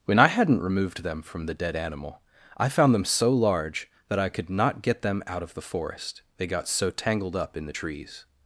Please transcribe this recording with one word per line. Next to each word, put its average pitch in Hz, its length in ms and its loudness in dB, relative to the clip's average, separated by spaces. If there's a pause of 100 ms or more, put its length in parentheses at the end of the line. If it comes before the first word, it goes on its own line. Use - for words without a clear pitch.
When 104 120 4
I 131 100 10
hadn't 165 360 4
removed 95 420 -2
them 78 180 -4
from 82 240 -8
the 80 80 -4
dead 82 220 -4
animal, 73 460 -8 (360)
I 131 120 2
found 139 240 6
them 98 100 2
so - 280 2
large 92 580 0 (180)
that 101 120 0
I 95 100 0
could 85 200 -6
not 107 320 0
get 120 200 -2
them 101 260 -2
out 90 160 -6
of 80 100 -12
the - 80 -10
forest, - 600 -8 (160)
they 92 100 -4
got 87 200 -4
so - 220 0
tangled 98 460 -2
up 85 220 -4
in 78 80 -6
the 73 80 -10
trees. - 560 -10 (180)